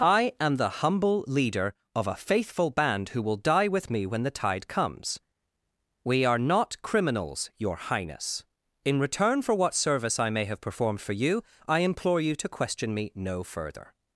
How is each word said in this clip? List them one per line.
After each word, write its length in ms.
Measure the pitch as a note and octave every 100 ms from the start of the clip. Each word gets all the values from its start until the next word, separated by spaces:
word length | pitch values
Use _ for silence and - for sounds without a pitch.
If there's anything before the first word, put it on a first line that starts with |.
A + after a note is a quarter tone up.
"I 300 | E3 G#3 A#3+ -
am 160 | D3+
the 260 | C3+ G#2+ -
humble 420 | D3+ G3 G3+ G3+ C3
leader 480 | C3+ B2 G2+ G2 - _
of 120 | A2+ G2+
a 80 |
faithful 560 | F#2 - G#3 A3+ - E3
band 380 | B2+ D3 G2 G2
who 120 | B2
will 160 | G#2+ G#2+
die 300 | D#3 E3+ G#3
with 240 | F#3+ -
me 160 | A2+ F#2+
when 160 | A2+
the 80 | C3
tide 360 | - G#2 F#2+ -
comes. 520 | - B2+ B1+ - - _ _ _ _ _ _ _ _
We 220 | B2 C3
are 140 | B2+ A#2+
not 420 | B2+ F#3+ - -
criminals, 720 | - A3 E3+ A2+ D#2+ C2+ - _
your 180 | G#2
highness. 680 | E2 - A#2 E2+ C#2 - - - _ _ _
In 160 | C#3 C#3
return 440 | C#3 - G#3 C#4
for 100 | C4
what 220 | G#3 F3+
service 420 | - D#3 C#3 A2+ -
I 140 | A2+
may 140 | A2
have 140 | G2+ G#2
performed 420 | - - A2+ G#2
for 120 | -
you, 300 | G2+ C3+ G#3+ - _ -
I 120 | D#3+
implore 400 | F3+ F3+ F#3 F3
you 160 | D#3 D3+
to 120 | -
question 460 | - B2 - A2
me 160 | G#2+ G#2+
no 300 | - F#2+ F#2
further. 500 | F#2 - D#2 B1 - _ _